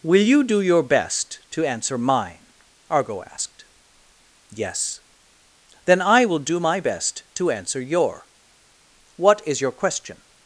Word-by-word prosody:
"Will 180 +4 +5
you 275 +7 +5
do 215 -6 +1
your 175 -3 +4
best 125 - -1
to 160 - -3
answer 125 -1 -2
mine?" 120 -9 -2 0.4
Argo - - -1
asked. - - -9 0.8
"Yes." - - -4 0.8
"Then 180 +1 +6
I 230 +6 +6
will 170 -8 -1
do 165 +5 -2
my 165 +2 0
best - - -3
to 180 -2 0
answer 135 - -4
your. 150 +7 -2 0.9
What 205 +4 +5
is 140 -3 -2
your 135 -2 -1
question?" - - -5
170 Hz, 140 wpm, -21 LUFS, 135-195 Hz, 0.9 s, Then